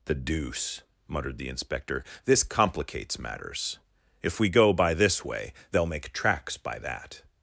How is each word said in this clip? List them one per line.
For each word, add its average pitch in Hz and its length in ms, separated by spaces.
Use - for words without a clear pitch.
"The 78 100
deuce!" 67 640
muttered 67 300
the 65 100
inspector. 65 560
"This 131 160
complicates - 760
matters. 50 580
If - 160
we 107 100
go 104 240
by 85 220
this 92 280
way, 53 300
they'll 85 140
make 80 260
tracks - 440
by 57 220
that." - 440